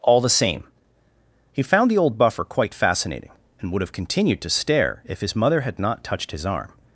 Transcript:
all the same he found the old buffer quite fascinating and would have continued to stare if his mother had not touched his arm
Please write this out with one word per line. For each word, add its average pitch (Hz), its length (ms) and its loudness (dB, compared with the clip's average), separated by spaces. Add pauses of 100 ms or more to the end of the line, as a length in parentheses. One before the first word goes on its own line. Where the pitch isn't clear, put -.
all 123 200 6
the 123 80 0
same 98 340 0 (880)
he - 100 -4
found 214 300 2
the 214 60 2
old 147 200 2
buffer 113 260 2
quite 107 300 -2
fascinating 90 580 -2 (280)
and 87 120 -6
would 90 100 -2
have 87 100 -6
continued 117 500 -2
to 85 80 -8
stare 113 560 0
if - 160 -8
his 101 140 -6
mother 139 260 2
had 120 160 -8
not 104 260 -4
touched - 280 -6
his 78 140 -10
arm 92 260 -4 (240)